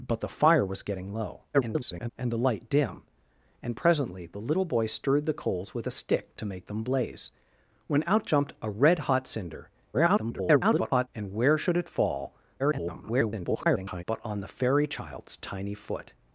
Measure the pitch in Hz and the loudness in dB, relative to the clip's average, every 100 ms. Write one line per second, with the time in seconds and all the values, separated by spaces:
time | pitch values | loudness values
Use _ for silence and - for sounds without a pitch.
0 | - 117 - - 151 160 95 95 - 95 | -2 -2 -2 4 6 6 4 -2 -4 -4
1 | 95 107 98 - _ 139 117 113 - - | -4 -4 -6 -8 _ 0 2 -2 -4 -6
2 | 117 - 123 113 127 107 - 139 117 69 | -8 -4 -2 2 2 0 0 0 0 -4
3 | - _ _ _ _ _ - 117 170 156 | -16 _ _ _ _ _ -6 0 2 2
4 | 120 92 85 101 117 175 175 120 113 - | 0 -6 -8 -6 0 0 2 0 0 -2
5 | - 143 151 147 117 92 101 120 120 - | 0 2 0 -2 -2 -2 -4 -6 -4 -4
6 | - - - - 104 95 - 104 113 135 | 0 -2 -2 -8 -6 -6 -6 -4 0 0
7 | 95 65 - _ _ _ _ _ - 147 | -2 -6 -10 _ _ _ _ _ 0 0
8 | 165 214 - 147 147 - 110 101 143 170 | 2 0 4 2 2 -4 -6 4 4 4
9 | 143 131 - 113 87 76 - _ _ - | 2 0 0 -4 -6 -10 -14 _ _ 2
10 | 165 202 220 - - 143 190 233 - 127 | 4 2 0 -2 4 4 4 0 2 2
11 | 127 113 98 101 127 156 - 175 175 - | 0 -6 -6 2 4 4 2 0 -2 0
12 | 98 69 69 _ _ _ 143 147 85 - | 0 0 -6 _ _ _ -2 0 -4 -6
13 | - 123 110 101 87 - - 104 95 90 | -2 0 0 -2 -2 0 2 0 0 -6
14 | 90 110 110 104 92 - 127 143 147 - | -4 -4 -2 -4 -6 -2 2 2 0 -4
15 | 85 - - - - 95 98 104 - 92 | -8 -10 -10 -10 -6 -6 -6 -6 -6 -8
16 | - - _ | -8 -20 _